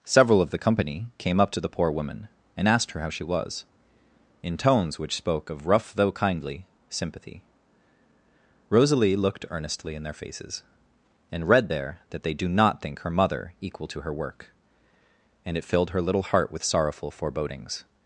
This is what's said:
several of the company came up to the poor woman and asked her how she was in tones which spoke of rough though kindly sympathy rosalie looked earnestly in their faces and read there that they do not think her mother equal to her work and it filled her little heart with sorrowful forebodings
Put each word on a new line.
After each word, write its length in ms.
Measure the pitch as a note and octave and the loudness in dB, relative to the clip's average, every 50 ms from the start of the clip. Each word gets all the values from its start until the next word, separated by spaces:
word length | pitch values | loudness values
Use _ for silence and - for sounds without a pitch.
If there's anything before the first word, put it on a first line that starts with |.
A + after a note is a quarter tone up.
| _ | _
several 380 | - - C3 C3 A#2 A2 F#2+ | 6 6 6 8 8 6 6
of 80 | F2 D2+ | 6 2
the 80 | - | -2
company 500 | F2+ - A2+ A2 - D#2+ D2 C#2+ E2+ A2+ A#2+ _ - | 0 0 0 2 2 0 -4 -4 -8 -10 -12 _ -6
came 200 | - F#2 F2+ F#2+ | -2 0 4 4
up 120 | G2+ F#2+ | 4 2
to 100 | - F2+ | 2 -6
the 80 | D#2+ F#2 | -6 -6
poor 220 | - - F2 D#2+ | -2 0 0 0
woman 360 | D2+ D#2 D2 C#2+ - - G#2+ - _ _ _ _ _ | 0 -2 -4 -6 -8 -12 -14 -18 _ _ _ _ _
and 100 | - F#2 | 0 2
asked 240 | G#2+ A2+ A#2+ - - | 2 2 2 0 -4
her 100 | - D#2+ | -6 -6
how 100 | D#2+ D#2+ | -6 -6
she 120 | - - - | -6 -8 -6
was 420 | D#2 F2+ D#2+ - - - - - _ _ _ _ _ _ _ _ _ _ _ _ _ _ _ | -4 -4 -4 -4 -6 -10 -14 -14 _ _ _ _ _ _ _ _ _ _ _ _ _ _ _
in 160 | - F2+ E2+ | -6 -6 -6
tones 400 | E2 - C3+ C3+ A#2 F2+ D#2 C#2+ | 2 2 4 4 4 2 -2 -4
which 180 | - D#2 D2 - | -8 -8 -8 -8
spoke 360 | - _ F2+ E2 D#2 - - | -6 _ -2 -2 -2 -4 -8
of 180 | D#2+ C#2+ D2 | -12 -6 2
rough 260 | F2 G2 A2 - - | 2 2 2 2 -2
though 200 | - - G2+ G2 | 0 2 2 2
kindly 540 | F#2 - G#2 G2 F2+ D#2+ C#2 C#2+ C#2+ D#2+ F#2 _ _ _ _ _ | 2 0 -2 0 0 -2 -6 -8 -10 -10 -14 _ _ _ _ _
sympathy 540 | - - - D#2+ - - - - - F#2+ _ _ _ _ _ _ _ _ _ _ _ _ _ _ _ _ _ _ _ _ _ _ _ _ _ _ | -8 -6 -6 -6 -8 -12 -16 -16 -18 -18 _ _ _ _ _ _ _ _ _ _ _ _ _ _ _ _ _ _ _ _ _ _ _ _ _ _
rosalie 480 | G2+ A2+ C#3 D3 D3 B2+ A2 G2 F#2+ | 4 6 6 6 4 4 4 4 4
looked 280 | G2+ G2 G2 - - - - | 2 2 0 0 -2 -12 -8
earnestly 460 | D#2 E2 D#2 D#2 - - - E2 D#2 | -8 -6 -6 -6 -8 -8 -8 -10 -10
in 80 | D2+ D2+ | -8 -8
their 80 | D2+ | -10
faces 500 | D2+ - - - - - - - - - _ _ _ _ _ _ _ _ _ _ _ _ _ _ | -10 -10 -12 -14 -12 -14 -14 -14 -14 -16 _ _ _ _ _ _ _ _ _ _ _ _ _ _
and 160 | - E2+ E2 E2 | -6 -4 4 6
read 200 | A2+ C3 A#2 | 6 6 6
there 340 | E2 E2 C#2+ C2+ C#2 E2+ - _ _ | 2 -4 -4 -4 -8 -10 -14 _ _
that 120 | - D#2 - | -12 -6 -4
they 120 | D#2+ D#2 | -4 -4
do 120 | - F#2 | -2 -2
not 340 | F2 F2+ G2+ A2 G#2 - - | 0 4 4 4 4 2 -2
think 180 | - D2+ C#2+ - | -8 -10 -10 -8
her 120 | - E2+ | -8 -4
mother 440 | E2+ F2+ G2 F#2 - A#1+ - F2 F2 _ | 2 2 2 2 0 -6 -8 -10 -14 _
equal 280 | - F#2 - - E2 | -12 -12 -10 -10 -12
to 140 | - - D#2 | -10 -10 -10
her 120 | D2 D#2 D2+ | -8 -8 -6
work 400 | D2 D2+ C2+ - _ - - _ _ _ _ _ _ _ _ _ _ _ _ _ _ _ _ _ _ _ | -6 -8 -8 -10 _ -20 -20 _ _ _ _ _ _ _ _ _ _ _ _ _ _ _ _ _ _ _
and 100 | F2+ E2 | -6 -4
it 80 | E2 - | -4 -2
filled 260 | - - F2 F2+ E2+ | 2 2 2 2 2
her 100 | - F#2 | 0 -2
little 220 | E2+ F2 F#2+ G2 F#2+ | 0 0 0 0 0
heart 280 | - - F#2+ E2 - | 2 2 2 2 0
with 120 | - E2 - | -4 -6 -4
sorrowful 460 | - - F2 D#2 D2+ - - - D2 | 0 0 2 2 0 -2 -6 -10 -12
forebodings 760 | - - D#2+ D2+ C2 D2+ D2+ C#2+ C#2+ C2+ C2+ - - - - _ _ _ _ | -8 -6 -6 -6 -4 -4 -4 -4 -6 -12 -12 -14 -14 -14 -14 _ _ _ _